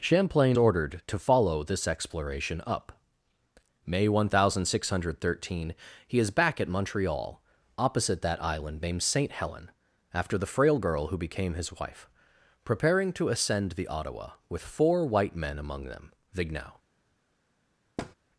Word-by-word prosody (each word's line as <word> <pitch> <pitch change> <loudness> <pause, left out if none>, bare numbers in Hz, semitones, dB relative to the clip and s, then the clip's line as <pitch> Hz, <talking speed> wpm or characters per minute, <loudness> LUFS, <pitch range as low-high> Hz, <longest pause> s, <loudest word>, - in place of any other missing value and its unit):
Champlain 155 -8 +5
ordered 95 - +3
to - - -4
follow 75 -2 +4
this 75 - -2
exploration 70 -4 -4
up. - - -5 0.9
May, 90 +6 +2
one 105 0 +3
thousand 95 -2 +4
six - - +1
hundred 85 -4 -2
thirteen, 85 -1 -4 0.3
he 125 - 0
is 110 -3 +4
back 160 +9 +3
at - - -1
Montreal, 95 +1 -3 0.4
opposite - - +1
that - - -2
island 75 -1 -5
named 85 +1 -3
Saint 140 0 +3
Helen, - - -8 0.4
after 90 +4 -2
the 100 0 -4
frail 145 +2 +5
girl 75 -6 -1
who 95 - -4
became 90 +1 -4
his 90 +2 -6
wife, 95 - -10 0.6
preparing 185 +4 +2
to 170 - -1
ascend 100 -5 +1
the 95 -2 -5
Ottawa 80 0 -8 0.2
with 85 -2 -6
four 160 - +2
white 100 -5 +1
men 75 -3 -5
among 70 -2 -9
them 65 - -14 0.2
Vignau. 80 -5 -5
95 Hz, 145 wpm, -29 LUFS, 80-115 Hz, 0.9 s, Champlain